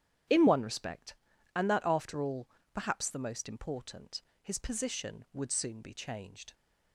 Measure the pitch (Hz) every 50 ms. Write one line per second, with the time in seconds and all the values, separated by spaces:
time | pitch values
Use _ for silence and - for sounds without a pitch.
0 | _ _ _ _ _ _ 285 330 330 226 160 135 110 107 - - - 87 82 -
1 | _ - - _ _ _ _ _ _ _ _ 180 185 202 208 - - 170 160 156
2 | - - - 147 143 139 135 131 120 _ _ _ _ _ _ 208 - - - _
3 | - - - 135 127 113 117 - - - - - - 165 147 123 - - - -
4 | - - - - _ _ _ _ _ - 190 - - - 240 220 262 247 - -
5 | - 104 107 113 120 _ - 135 139 123 - - - 123 110 110 110 - 101 -
6 | - - 117 107 95 101 104 - - - - _ _ _ _ _ _ _